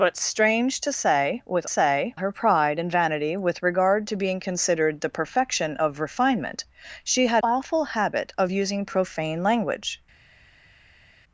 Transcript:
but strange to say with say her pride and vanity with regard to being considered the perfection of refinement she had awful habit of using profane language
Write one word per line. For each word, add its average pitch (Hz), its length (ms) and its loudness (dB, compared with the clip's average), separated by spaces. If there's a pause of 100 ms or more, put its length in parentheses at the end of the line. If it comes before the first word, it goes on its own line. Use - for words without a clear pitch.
but 180 160 2
strange 226 640 0
to 285 120 -2
say 156 520 0
with - 220 -2
say 156 500 0
her 190 160 -4
pride 156 480 2
and 175 100 -4
vanity 160 460 0
with 180 260 -2
regard 190 460 2
to 220 80 -4
being 190 240 -2
considered 160 600 0
the 156 160 -4
perfection 160 640 -2
of 147 220 0
refinement 220 640 0 (400)
she 254 240 2
had 226 160 4
awful 269 420 0
habit 190 500 -2
of 185 160 0
using 196 360 -2
profane 165 580 -2
language 208 580 -2 (1300)